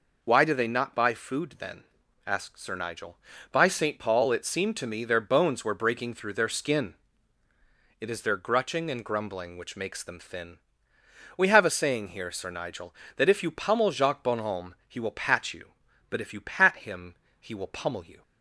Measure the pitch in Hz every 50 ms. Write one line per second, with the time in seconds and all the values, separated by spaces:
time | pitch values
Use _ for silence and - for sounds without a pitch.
0 | _ _ _ _ _ 117 113 131 156 156 147 127 117 113 117 127 135 - _ 120
1 | 117 120 117 - - - 131 139 175 147 - _ - 92 87 85 - _ _ _
2 | _ _ _ _ _ - 98 95 - - _ - - - 95 92 87 85 85 -
3 | - 87 - _ _ - - - - _ - 131 165 190 185 - 160 151 - _
4 | - 120 110 120 139 135 120 107 - - - 165 190 220 220 - 139 113 107 110
5 | 120 113 117 113 107 - 131 143 180 165 127 - - 110 104 - 113 113 120 117
6 | 123 120 113 - - 104 98 117 113 110 - - - - 147 151 123 90 - _
7 | _ _ _ _ _ _ _ _ _ _ _ _ _ _ _ _ _ _ _ _
8 | 113 107 117 107 - 113 104 95 - - 117 127 127 - - 165 165 160 131 120
9 | 107 - 107 107 107 101 95 92 90 87 90 90 87 - - 98 95 92 - -
10 | - - 90 85 - - - 90 85 85 87 _ _ _ _ _ _ _ _ _
11 | _ _ _ - - - - - 185 190 214 214 185 160 - - 160 143 127 113
12 | 104 92 87 98 90 87 - - - 90 90 87 87 87 - - 87 87 _ -
13 | - - _ - 139 170 196 - - 160 - - - - 214 233 220 196 143 123
14 | 139 139 143 - _ 127 120 117 107 107 98 90 87 90 - _ _ _ - 123
15 | 113 107 - - - - 131 117 - - - 82 - - _ _ _ _ _ _
16 | _ _ - 107 104 - - 101 - - - - 190 185 - - - 113 95 90
17 | 87 87 - _ _ _ _ _ - - 113 98 95 - - - - 151 127 98
18 | 85 - - - _ _ _ _